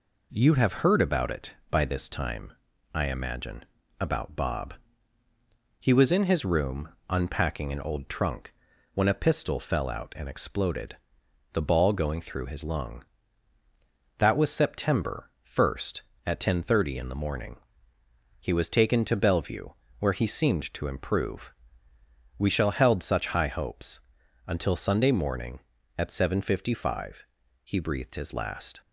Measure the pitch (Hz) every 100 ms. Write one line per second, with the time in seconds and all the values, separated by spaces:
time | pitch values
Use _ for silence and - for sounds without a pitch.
0 | _ _ _ - 135 139 107 - 170 202
1 | 80 67 62 - - - _ 82 69 67
2 | - - 64 55 50 - _ _ _ -
3 | 73 65 64 60 60 52 - _ _ _
4 | 85 - - 78 71 110 - - _ _
5 | _ _ _ _ _ _ _ _ - 127
6 | 135 185 185 175 92 82 69 67 76 _
7 | - 92 87 - 82 - 71 71 78 76
8 | 67 - 90 62 - _ _ _ _ -
9 | 98 98 - 156 - 65 - 80 65 55
10 | - - 71 - - 101 95 55 55 -
11 | _ _ _ _ _ - 76 82 95 98
12 | 76 78 - 69 65 73 76 78 58 60
13 | - _ _ _ _ _ _ _ _ _
14 | _ - 107 123 151 - 147 - - 123
15 | - - - _ _ - 90 - - -
16 | _ _ - 82 - 90 - 113 78 64
17 | 64 65 76 69 58 58 _ _ _ _
18 | _ _ _ _ - 85 85 - 110 120
19 | 110 101 107 90 - 113 - - _ -
20 | 104 95 110 - 151 85 - - 73 67
21 | - 95 58 - - _ - - _ _
22 | _ _ _ - 101 - 104 92 127 101
23 | - 90 - 87 73 - 67 - - -
24 | _ _ _ _ - 87 - 87 - 101
25 | 131 113 71 64 60 65 _ _ _ -
26 | 87 - 90 98 - 95 - 117 67 57
27 | 50 - - _ _ _ - 98 80 67
28 | 64 - 71 62 53 50 - - _